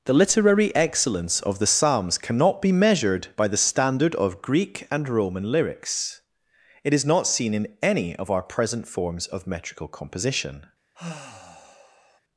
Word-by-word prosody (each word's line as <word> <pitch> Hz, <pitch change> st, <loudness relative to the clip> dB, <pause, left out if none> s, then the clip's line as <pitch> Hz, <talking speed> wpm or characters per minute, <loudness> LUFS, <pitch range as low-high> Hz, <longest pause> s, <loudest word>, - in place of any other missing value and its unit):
The 130 Hz, -, +1 dB
literary 205 Hz, +4 st, +5 dB
excellence 90 Hz, -, +1 dB
of 100 Hz, -1 st, -4 dB
the 105 Hz, -, 0 dB
Psalms 105 Hz, -, +3 dB
cannot 175 Hz, +12 st, +1 dB
be 195 Hz, -1 st, +2 dB
measured 165 Hz, -, +2 dB
by 105 Hz, -1 st, 0 dB
the 105 Hz, -, -4 dB
standard 135 Hz, +5 st, +2 dB
of 100 Hz, 0 st, -2 dB
Greek 160 Hz, +9 st, -2 dB
and 145 Hz, -2 st, -3 dB
Roman 100 Hz, -3 st, -2 dB
lyrics. -, -, -2 dB, 0.6 s
It 145 Hz, -, +1 dB
is 145 Hz, -1 st, +3 dB
not 160 Hz, +5 st, +2 dB
seen 110 Hz, -4 st, +1 dB
in 105 Hz, 0 st, -5 dB
any 185 Hz, -, 0 dB
of 95 Hz, -, -10 dB
our 95 Hz, -2 st, 0 dB
present 115 Hz, +4 st, -4 dB
forms 85 Hz, 0 st, -6 dB
of -, -, -10 dB
metrical -, -, -10 dB
composition. 90 Hz, -, -5 dB
120 Hz, 145 wpm, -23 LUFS, 95-160 Hz, 0.6 s, literary